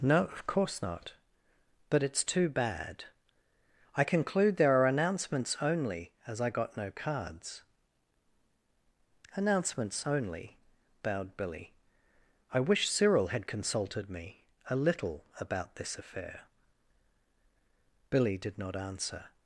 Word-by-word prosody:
"No, 155 Hz, +6 st, +7 dB
of -, -, -12 dB
course 195 Hz, 0 st, +1 dB
not; 85 Hz, -4 st, -7 dB, 0.8 s
but 150 Hz, -, +5 dB
it's 140 Hz, 0 st, +2 dB
too 180 Hz, -2 st, +2 dB
bad. 120 Hz, -, -3 dB, 0.9 s
I 140 Hz, -, +6 dB
conclude 190 Hz, +6 st, +3 dB
there 135 Hz, -5 st, +7 dB
are 130 Hz, -, +7 dB
announcements 150 Hz, -2 st, +1 dB
only, 135 Hz, -, -1 dB
as 115 Hz, -1 st, -8 dB
I 120 Hz, -, +2 dB
got 115 Hz, -1 st, -3 dB
no 100 Hz, -2 st, -5 dB
cards. 110 Hz, -, -6 dB, 1.7 s
"Announcements 185 Hz, -, 0 dB
only," 120 Hz, -, -3 dB, 0.5 s
bowed 95 Hz, -3 st, -4 dB
Billy. 90 Hz, -6 st, -7 dB, 0.8 s
"I 130 Hz, -, +3 dB
wish 205 Hz, +11 st, +4 dB
Cyril 205 Hz, -1 st, +5 dB
had 95 Hz, -, -4 dB
consulted 105 Hz, -1 st, -3 dB
me, 85 Hz, -3 st, -12 dB, 0.3 s
a 125 Hz, -, 0 dB
little, 140 Hz, -, 0 dB
about -, -, -5 dB
this -, -, -6 dB
affair." -, -, -11 dB, 1.7 s
Billy 120 Hz, -8 st, +3 dB
did 100 Hz, +3 st, -8 dB
not 95 Hz, -1 st, -7 dB
answer. 95 Hz, -1 st, -6 dB
130 Hz, 115 wpm, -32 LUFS, 95-155 Hz, 1.7 s, No